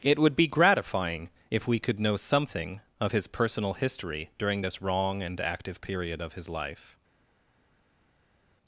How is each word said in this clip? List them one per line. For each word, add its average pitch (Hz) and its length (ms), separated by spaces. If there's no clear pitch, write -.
It 143 160
would 151 180
be 165 120
gratifying 98 800
if 113 160
we 120 120
could 107 200
know 107 160
something 98 640
of 104 120
his 104 160
personal 107 460
history 80 640
during 101 260
this 95 200
wrong 95 420
and 90 160
active 90 420
period 85 400
of 82 120
his - 160
life. 78 480